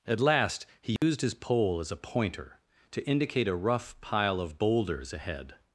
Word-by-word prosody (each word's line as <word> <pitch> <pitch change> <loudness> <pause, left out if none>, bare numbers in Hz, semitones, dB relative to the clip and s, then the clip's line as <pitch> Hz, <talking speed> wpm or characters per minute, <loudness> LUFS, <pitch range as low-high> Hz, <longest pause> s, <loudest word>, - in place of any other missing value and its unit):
At 115 -1 +1
last 150 +3 +4 0.2
he 115 - -3
used 150 +7 +2
his 120 -3 +1
pole 110 -8 +1
as 80 - -6
a - - -5
pointer - - -4 0.3
to - - -4
indicate 140 -6 +2
a 95 - +1
rough 120 +6 -1
pile 100 -4 +1
of 80 -4 -6
boulders 100 - +1
ahead. - - -8
115 Hz, 175 wpm, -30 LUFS, 95-125 Hz, 0.3 s, last